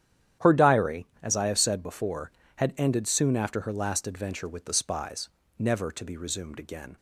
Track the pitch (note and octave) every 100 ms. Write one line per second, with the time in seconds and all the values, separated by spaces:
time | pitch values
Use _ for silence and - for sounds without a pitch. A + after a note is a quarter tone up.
0 | _ _ _ _ E3+ D3+ D3 B2 E2 E2
1 | - _ A2+ A2+ G#2 G2+ - G2 F2 -
2 | G#2 D#2 D2+ _ _ - C3+ - C#3 A#2+
3 | A2 - C#3+ B2 G#2 G#2+ A2 G2+ G2+ G2
4 | G#2 F2+ G2 F#2 F2 E2+ - D#2+ - D#2+
5 | - - - _ _ - A2+ A2+ F2 -
6 | F2 E2 E2+ F#2+ E2 D2 D#2 D#2+ C2 -